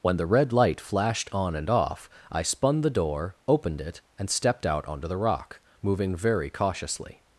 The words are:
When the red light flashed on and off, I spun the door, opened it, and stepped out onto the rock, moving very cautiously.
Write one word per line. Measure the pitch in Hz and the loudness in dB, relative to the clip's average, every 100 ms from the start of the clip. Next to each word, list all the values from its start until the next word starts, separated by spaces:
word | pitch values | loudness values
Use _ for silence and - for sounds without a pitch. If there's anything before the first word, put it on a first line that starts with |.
When | 90 90 | 2 2
the | |
red | 85 117 143 | 4 4 4
light | 120 113 76 | 4 4 2
flashed | - 101 110 110 - | -2 0 0 -2 -4
on | 98 92 | -2 0
and | 78 78 | -2 0
off, | 117 73 - - - - | 2 0 -4 -14 -20 -6
I | 82 | -4
spun | 85 - 135 151 | -2 0 2 2
the | 151 | 0
door, | 113 80 73 90 - - | 0 0 -2 -6 -6 2
opened | 147 - 73 | 2 2 -4
it, | 73 - _ - | -8 -12 _ -10
and | 95 | -4
stepped | - 123 120 | 0 0 0
out | 85 73 - | 0 0 -2
onto | 73 82 | -8 -4
the | 92 | -2
rock, | 113 85 - - _ _ | 0 0 -4 -20 _ _
moving | 101 98 98 87 | -2 0 0 0
very | 113 104 73 | 0 0 -2
cautiously. | - 98 92 78 - - - _ | -2 -2 -2 -8 -8 -10 -16 _